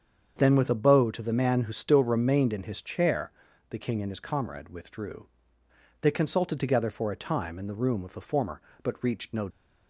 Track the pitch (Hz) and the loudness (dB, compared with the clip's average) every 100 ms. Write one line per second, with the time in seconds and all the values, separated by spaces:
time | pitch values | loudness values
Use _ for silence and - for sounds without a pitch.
0 | _ _ _ - 135 139 127 113 139 139 | _ _ _ 2 6 6 4 2 6 6
1 | 117 110 113 117 127 127 110 110 - 143 | 4 -2 -2 0 2 0 0 -2 4 4
2 | 117 117 120 143 127 104 95 101 - - | 4 0 2 2 2 -2 -6 -8 -6 -2
3 | 175 85 - _ _ _ _ 113 - 110 | 0 0 -6 _ _ _ _ -8 -4 -4
4 | 101 95 - 147 104 71 80 87 - - | -4 -8 -6 -4 -4 -10 -12 -16 -14 -10
5 | 98 - - _ _ _ _ _ _ _ | -10 -10 -18 _ _ _ _ _ _ _
6 | 151 147 156 190 180 147 127 127 110 - | 0 2 0 2 0 -2 0 2 0 -4
7 | 110 98 - 151 82 87 101 104 127 110 | -4 -4 -4 -4 -2 -8 -8 -2 -2 -2
8 | 90 - - 147 104 76 _ - 131 - | -6 -12 -4 -2 -2 -8 _ -6 -6 -2
9 | 123 113 - 110 101 _ _ _ | -4 -4 -6 -4 -6 _ _ _